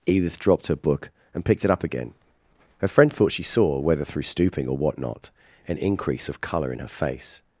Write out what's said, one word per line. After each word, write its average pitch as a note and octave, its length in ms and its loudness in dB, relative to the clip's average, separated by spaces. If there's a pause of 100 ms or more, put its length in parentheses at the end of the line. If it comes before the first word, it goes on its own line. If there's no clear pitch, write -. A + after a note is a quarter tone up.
Edith F2 340 0
dropped - 280 2
her D#2+ 80 0
book, C#2+ 340 -2 (240)
and E2+ 120 -8
picked G2 180 2
it G2 80 4
up F2+ 120 2
again. B1 300 -6 (680)
Her G2 80 0
friend C#3+ 240 6
thought G2+ 200 2
she - 120 -4
saw, D#2+ 360 2
whether D2 240 2
through D2 200 -6
stooping E2+ 440 0
or C2+ 100 -2
what D2 200 0
not, B1 320 -8 (380)
an E2+ 100 -4
increase F#2 500 -2
of - 140 -8
colour C#2 320 -4
in A#1 60 -8
her - 80 -10
face. - 540 -6 (180)